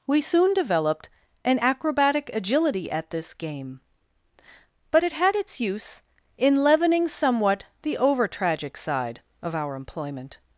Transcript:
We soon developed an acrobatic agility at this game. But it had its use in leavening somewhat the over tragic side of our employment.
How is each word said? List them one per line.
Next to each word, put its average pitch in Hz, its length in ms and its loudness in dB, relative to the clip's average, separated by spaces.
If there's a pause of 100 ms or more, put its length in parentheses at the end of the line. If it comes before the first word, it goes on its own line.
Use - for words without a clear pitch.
We 294 160 2
soon 359 320 4
developed 170 560 0 (340)
an 254 160 2
acrobatic 277 760 0
agility 220 580 0
at 160 200 -6
this 160 240 -8
game. 135 460 -8 (1080)
But 320 140 4
it 339 80 -2
had 370 220 2
its - 260 -6
use 208 420 -4 (340)
in 277 260 4
leavening 330 460 4
somewhat 220 560 0 (180)
the 302 160 -4
over 254 280 2
tragic 160 500 -4
side 127 440 -4 (220)
of 165 120 -6
our 147 200 -4
employment. 135 640 -10 (180)